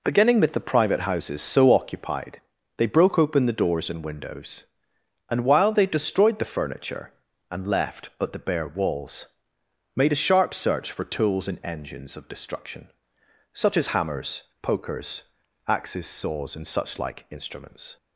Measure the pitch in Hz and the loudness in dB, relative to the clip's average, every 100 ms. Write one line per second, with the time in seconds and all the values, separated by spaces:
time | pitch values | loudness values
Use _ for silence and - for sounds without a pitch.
0 | - 143 220 240 165 - - 123 110 92 | 2 4 6 4 4 0 2 2 4 2
1 | 95 90 - 73 - 139 131 104 - - | 0 -2 -2 -2 2 6 6 6 2 -10
2 | - 71 - - _ _ _ - 117 151 | -6 -8 -8 -18 _ _ _ -2 2 4
3 | 190 - 151 143 123 113 90 82 - 82 | 4 4 2 2 2 2 0 2 -2 -4
4 | 78 76 69 69 71 - - _ _ _ | -8 -8 -10 -10 -10 -10 -12 _ _ _
5 | _ _ _ 123 123 151 202 214 190 151 | _ _ _ -2 4 4 4 2 2 2
6 | - - 214 220 - - 73 65 - - | 2 4 4 4 -4 -2 -4 -6 -8 -10
7 | - _ _ _ _ 90 95 98 71 - | -12 _ _ _ _ -8 -2 0 0 -6
8 | - _ 98 90 - 87 76 82 95 71 | -20 _ -6 -4 -4 -4 -4 -2 -2 -2
9 | 71 - - _ _ _ _ _ _ - | -6 -10 -10 _ _ _ _ _ _ 0
10 | 147 147 - 190 180 - - 76 - - | 0 2 4 4 4 2 2 0 -4 -8
11 | 92 - 107 95 95 87 - 80 71 69 | -6 0 2 2 -2 -6 -8 -8 -10 -12
12 | 67 - 71 - - - - - - _ | -10 -12 -8 -8 -6 -8 -10 -16 -16 _
13 | _ _ _ _ _ - - - - 104 | _ _ _ _ _ 0 2 2 0 0
14 | 80 69 - - _ _ - 104 - 71 | -2 -4 -4 -6 _ _ -4 -4 -4 -8
15 | - - _ _ _ _ - 107 - 92 | -6 -6 _ _ _ _ -4 -2 -2 -2
16 | 85 - 87 76 69 78 78 - - - | 0 0 -2 -4 -6 -6 -2 -2 -2 -4
17 | 64 - _ 76 - 71 69 - - - | -6 -8 _ -12 -12 -12 -16 -12 -12 -12
18 | _ | _